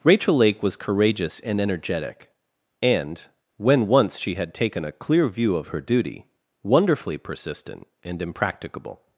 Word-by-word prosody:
Rachel 180 +2 +6
Lake 110 -5 +4
was 100 -3 0
courageous 105 +1 0
and 105 -3 -2
energetic; 95 -5 -4 0.5
and, 80 +4 +1 0.4
when 120 -1 +3
once 135 +3 +4
she 95 - -4
had 85 -3 -6
taken 105 -8 -2
a 75 - -8
clear 160 0 +2
view 115 0 0
of - - -8
her - - -6
duty, 120 -1 -2 0.4
wonderfully - - +2
persistent - - -11 0.2
and 90 0 -9
impracticable. 85 -2 -6
105 Hz, 145 wpm, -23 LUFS, 90-120 Hz, 0.5 s, Rachel